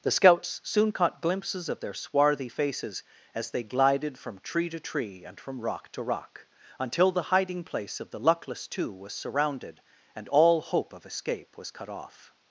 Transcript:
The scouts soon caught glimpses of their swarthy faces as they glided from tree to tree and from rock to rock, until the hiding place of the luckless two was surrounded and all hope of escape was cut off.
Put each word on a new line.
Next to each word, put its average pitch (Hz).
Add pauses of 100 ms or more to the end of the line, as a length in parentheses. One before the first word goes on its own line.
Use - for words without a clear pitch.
The 131
scouts -
soon 214
caught 185
glimpses 180
of 120
their 101
swarthy 143
faces 127 (320)
as 113
they 127
glided 131
from 104
tree 170
to 160
tree 104
and 95
from 135
rock 107
to 135
rock, 113 (320)
until 170
the 175
hiding 180
place 107
of 113
the 110
luckless 139
two -
was 95
surrounded 131 (340)
and 107
all 165
hope 147
of 92
escape -
was 95
cut 101
off. - (160)